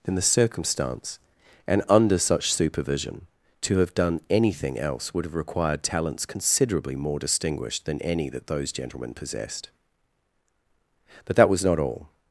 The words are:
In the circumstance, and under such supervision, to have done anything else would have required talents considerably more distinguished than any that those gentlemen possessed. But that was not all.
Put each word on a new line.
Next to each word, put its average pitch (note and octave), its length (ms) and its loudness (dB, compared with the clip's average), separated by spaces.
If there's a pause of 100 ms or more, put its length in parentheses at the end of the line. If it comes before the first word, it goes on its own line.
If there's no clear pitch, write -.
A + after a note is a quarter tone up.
In F#2+ 100 0
the F#2 60 0
circumstance, - 960 0 (480)
and G2 200 2
under G#2 300 8
such - 360 0
supervision, D2 760 -2 (340)
to G2 160 2
have F2+ 160 2
done E2+ 360 0
anything F#2 480 2
else C2 340 -4
would E2+ 140 -2
have D#2 80 -10
required D#2 500 -2
talents E2 440 -4
considerably F2+ 680 0
more D2 240 -4
distinguished C#2+ 680 -4
than D2+ 140 -4
any D#2+ 280 -2
that - 180 -10
those C#2+ 260 -4
gentlemen B1 420 -8
possessed. - 560 -10 (1500)
But - 120 0
that A#2 120 10
was F#2 160 2
not F2 140 4
all. C2+ 300 -4 (220)